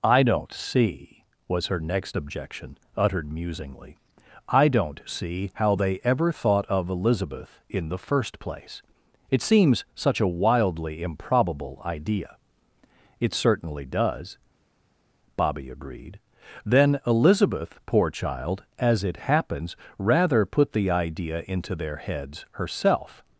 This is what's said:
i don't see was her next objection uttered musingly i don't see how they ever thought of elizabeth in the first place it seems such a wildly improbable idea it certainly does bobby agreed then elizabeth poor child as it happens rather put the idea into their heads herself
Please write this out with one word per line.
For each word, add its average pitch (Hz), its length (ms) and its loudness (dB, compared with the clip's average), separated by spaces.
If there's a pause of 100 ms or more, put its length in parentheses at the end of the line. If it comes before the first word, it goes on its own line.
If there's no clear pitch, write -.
i 123 200 6
don't 104 280 2
see - 680 -2 (260)
was 90 200 -2
her 92 120 -2
next 87 380 -4
objection 71 640 -10 (180)
uttered 90 340 -2
musingly 80 680 -8 (500)
i 147 220 4
don't 82 360 0
see 90 500 -6
how 104 200 2
they 95 300 0
ever 139 280 0
thought 101 340 2
of 92 220 0
elizabeth 92 680 -2 (100)
in 85 200 -4
the 90 100 -4
first - 400 -2
place - 460 -12 (480)
it 131 100 2
seems 185 440 4 (100)
such - 240 0
a 104 80 2
wildly 87 760 0
improbable 80 840 -2
idea 85 520 -4 (840)
it 117 140 0
certainly 80 520 0
does 78 520 -4 (1000)
bobby 71 340 -2
agreed 64 480 -12 (460)
then 139 420 4
elizabeth 117 800 2
poor 92 240 2
child 71 540 -6 (120)
as 117 280 2
it - 240 -4
happens 85 480 -2 (220)
rather 127 460 4
put - 280 2
the 101 180 2
idea 82 560 -2
into 92 300 -4
their 78 220 -6
heads 73 460 -8 (100)
herself - 680 -2 (160)